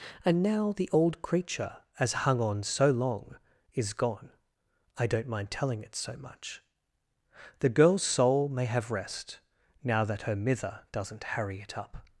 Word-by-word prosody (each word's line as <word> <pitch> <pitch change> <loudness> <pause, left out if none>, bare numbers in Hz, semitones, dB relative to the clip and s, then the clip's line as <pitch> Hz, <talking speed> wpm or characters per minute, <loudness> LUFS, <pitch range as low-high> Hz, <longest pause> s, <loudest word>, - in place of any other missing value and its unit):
And 175 -1 +5
now 210 +1 +2
the 185 -1 -2
old 160 +1 +4
creature 175 +1 -2 0.2
as 125 -5 +2
hung 135 -4 +2
on 105 -2 -1
so 135 +6 +4
long 125 -4 -3 0.4
is 105 -5 -2
gone, 115 -2 -3 0.7
I 120 - +1
don't 115 0 -1
mind 105 -4 -5
telling 125 -6 -3
it - - -18
so - - -5
much. - - -12 1.0
The 140 - +4
girl's 165 - +7
soul 135 +3 +4
may 125 -2 -2
have 120 -1 -2
rest 110 - -6 0.4
now 110 -3 +2
that 110 -1 -5
her 110 - -1
mither 105 -1 -2
doesn't 105 0 -7
harry 100 -3 -4
it 100 - -12
up." - - -12
120 Hz, 160 wpm, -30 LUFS, 110-140 Hz, 1.0 s, girl's